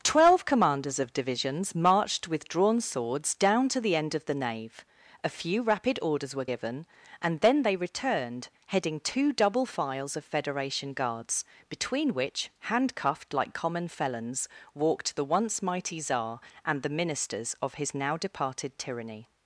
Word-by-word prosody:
Twelve 345 +4 +9
commanders 145 - +3
of 130 -3 -2
divisions 135 +7 -1
marched 185 +4 +4
with 155 -2 -4
drawn 210 +8 +4
swords 135 - -1
down 220 +7 +5
to 260 - +1
the 215 -8 +2
end 155 0 0
of 155 -1 -3
the 150 - -1
nave, 115 -4 -5 0.4
a - - +1
few 190 +8 -2
rapid 230 +3 +2
orders 145 -3 -2
were 130 -2 -3
given, 125 +5 -5 0.3
and 165 -2 -1
then 265 +7 +7
they 205 -4 +3
returned 175 - -2 0.2
heading 165 -6 -1
two 280 - +2
double 235 +4 +3
files 135 - -4
of 155 - -6
Federation 140 -2 -3
guards, 120 -4 -1 0.3
between 265 0 -1
which, 130 -3 -2 0.2
handcuffed 230 - 0
like 130 -2 -1
common 170 +1 -2
felons, 125 -3 -3 0.3
walked 155 +2 0
the 145 - 0
once 215 +8 +1
mighty 180 -2 -2
Tsar 120 -5 -2 0.2
and 145 -4 0
the 150 0 -3
ministers 150 -8 -2
of 135 - -3
his 145 -2 -4
now 140 +3 -1
departed 140 -7 -5
tyranny. 115 -3 -8
150 Hz, 155 wpm, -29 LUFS, 135-195 Hz, 0.4 s, Twelve